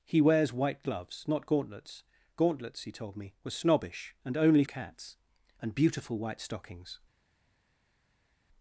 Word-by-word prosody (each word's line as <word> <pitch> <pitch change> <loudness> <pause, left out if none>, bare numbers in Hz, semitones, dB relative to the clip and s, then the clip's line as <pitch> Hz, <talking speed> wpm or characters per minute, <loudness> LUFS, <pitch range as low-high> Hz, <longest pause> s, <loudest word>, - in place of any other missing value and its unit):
He 160 - +4
wears 155 -3 +5
white 140 +2 -2
gloves, 110 - -7
not 150 -1 -1
gauntlets 140 -10 -3 0.3
gauntlets, 150 -9 0
he 110 - -10
told 105 -2 -11
me, 100 -1 -13
were - - -8
snobbish, - - 0
and 125 - -5
only 155 -2 +7
cats 140 - -10 0.4
and 110 -1 -6
beautiful 140 -6 +1
white 110 0 -6
stockings. 90 +1 -11
135 Hz, 130 wpm, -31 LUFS, 110-155 Hz, 0.4 s, only